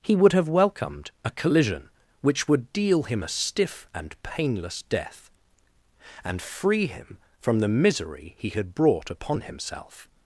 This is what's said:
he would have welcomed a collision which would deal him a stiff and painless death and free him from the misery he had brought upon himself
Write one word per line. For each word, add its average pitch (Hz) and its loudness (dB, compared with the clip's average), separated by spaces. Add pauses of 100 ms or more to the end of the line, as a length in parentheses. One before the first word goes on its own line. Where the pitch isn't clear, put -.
he 214 2
would 190 8
have 175 2
welcomed 156 0 (120)
a - -2
collision 110 0 (320)
which 139 0
would 143 2
deal 196 2
him 107 -4
a - -8
stiff - -4
and 80 -10
painless 107 -4
death - -6 (960)
and 90 -6
free 202 -2
him 95 -14 (220)
from 113 0
the 107 2
misery 82 0
he 107 -6
had 95 -6
brought 135 4
upon - -6
himself - -14 (180)